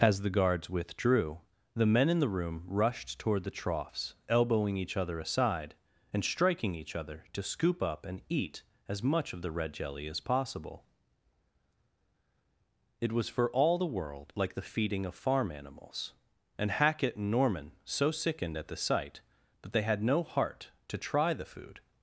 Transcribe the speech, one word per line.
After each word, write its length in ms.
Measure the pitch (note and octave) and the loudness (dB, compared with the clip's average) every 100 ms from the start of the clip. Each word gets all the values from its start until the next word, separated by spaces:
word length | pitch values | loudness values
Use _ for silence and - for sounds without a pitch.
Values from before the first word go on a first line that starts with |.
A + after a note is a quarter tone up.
As 220 | A2 G2 | 6 4
the 80 | G2+ | 2
guards 360 | G2 F#2 F2+ - | 4 4 2 0
withdrew 720 | F2+ E2 - A#2+ B2+ D#2 D#2+ _ _ _ | -4 -4 0 4 4 2 -6 _ _ _
the 100 | A2+ | 2
men 240 | A2 A2+ D3 | 4 6 4
in 80 | E3+ | 4
the 180 | C3 | 2
room 280 | F#2+ E2+ E2 | 2 -2 -4
rushed 540 | F2+ G2 A2+ - - - | -2 2 2 0 -12 -4
toward 240 | A2+ G2+ | 0 0
the 140 | F#2+ - | 0 -4
troughs, 580 | F#2 D#2+ D2 - - - - | -2 -2 -4 -8 -10 -12 2
elbowing 480 | A#2 A#2+ A2+ G#2 | 2 4 4 2
each 220 | G2 F#2 G2 | 0 -2 -2
other 220 | F2 E2 | -2 -2
aside 560 | D#2+ - A#2+ E2+ D2 - _ _ _ | -2 2 2 0 -6 -14 _ _ _
and 120 | G#2+ | -2
striking 500 | - - F#3 F3 G#2 | -2 2 2 2 -2
each 220 | E2+ D#2 | -2 -6
other 300 | E2+ D#2 D#2 - | -6 -6 -10 -8
to 100 | - | -6
scoop 400 | - - E3+ F3 | -6 2 2 2
up 200 | F2 D2+ | -2 -2
and 200 | - F#2 - | -6 -8 -4
eat 360 | E3+ E2+ - _ _ - | -4 -4 -8 _ _ -6
as 160 | G2+ | -2
much 280 | A#2+ D#3+ - | 0 0 -2
of 120 | F2+ | -6
the 80 | E2+ | -4
red 220 | D#2+ D#2+ | -2 -4
jelly 340 | - D2 C#2+ D2+ | -4 -6 -6 -6
as 120 | D#2 | -6
possible. 680 | - B2+ C3 F2 D#2 D#2+ _ _ _ _ _ _ _ _ _ _ _ _ _ _ _ _ _ _ _ _ _ _ | -2 -2 -2 -8 -10 -14 _ _ _ _ _ _ _ _ _ _ _ _ _ _ _ _ _ _ _ _ _ _
It 120 | A2+ | 0
was 180 | A#2 A2 | 0 0
for 220 | - A#2+ | 0 0
all 260 | B2+ D#3 | 2 2
the 180 | F3 F3 | 2 0
world 380 | G#2+ D2+ C#2+ D2 - | -2 -4 -8 -8 -2
like 160 | F#2+ | -2
the 160 | - - | -2 -4
feeding 360 | - G#2+ G2 | 0 0 0
of 120 | F#2+ - | -2 -2
farm 340 | C3 C3+ G#2 | 0 2 0
animals, 600 | D2 C#2+ C#2+ - - - _ _ _ _ - | -4 -12 -16 -12 -10 -10 _ _ _ _ -4
and 140 | G#2 | -2
Hackett 460 | - D3+ D3+ B2+ - | 2 2 2 -2 0
and 120 | G#2 | 0
Norman 440 | A#2 C3 E2+ C#2+ - | 4 2 0 -6 -16
so 300 | - - C#3+ | -8 0 0
sickened 440 | D#3 E3 D#3 E2+ D#2 | 2 -2 -2 -4 -4
at 120 | - | -6
the 80 | F2 | -6
sight 420 | - A#2+ D2 - _ _ _ _ | 0 0 -2 -14 _ _ _ _
that 100 | G#2 | -2
they 100 | A2 | -2
had 180 | G#2+ G#2 | 2 2
no 220 | A2 D3+ | 2 2
heart 480 | E3 - G2+ - - _ - | 2 0 0 -2 -20 _ -10
to 100 | G#2+ | -8
try 360 | - D3 E3 | 0 0 2
the 160 | B2+ D2+ | -2 -6
food. 320 | - E2 - _ _ | -12 -14 -18 _ _